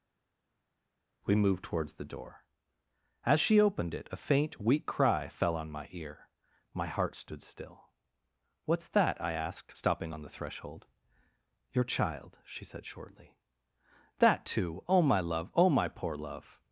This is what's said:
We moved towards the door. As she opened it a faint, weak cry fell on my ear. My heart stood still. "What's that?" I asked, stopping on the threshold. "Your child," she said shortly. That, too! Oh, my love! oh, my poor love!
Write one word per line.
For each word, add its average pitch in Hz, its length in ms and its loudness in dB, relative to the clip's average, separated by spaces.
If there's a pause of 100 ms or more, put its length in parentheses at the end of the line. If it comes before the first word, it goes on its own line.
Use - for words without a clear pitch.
(1200)
We 101 100 4
moved 98 280 2
towards 80 320 -4
the 76 100 -8
door. - 420 -12 (800)
As 143 140 4
she 214 220 4
opened 87 340 2
it - 160 -6
a - 60 -4
faint, 147 440 0
weak 127 260 2
cry 80 420 2
fell 85 260 0
on 80 160 -6
my 73 200 -8
ear. 78 380 -12 (460)
My 87 140 -2
heart 90 260 -2
stood - 280 -10
still. - 500 -16 (720)
"What's 170 240 -2
that?" 143 320 2
I 85 120 -2
asked, 80 460 -6
stopping 85 380 0
on 78 100 -8
the 73 80 -12
threshold. - 560 -10 (880)
"Your 123 120 2
child," 82 600 -4
she - 200 -14
said - 220 -12
shortly. - 520 -16 (840)
That, 220 260 4
too! 87 420 -2
Oh, 180 140 6
my 120 180 4
love! 85 360 -2
oh, 180 140 6
my 101 180 4
poor 80 280 -4
love! 73 460 -10 (100)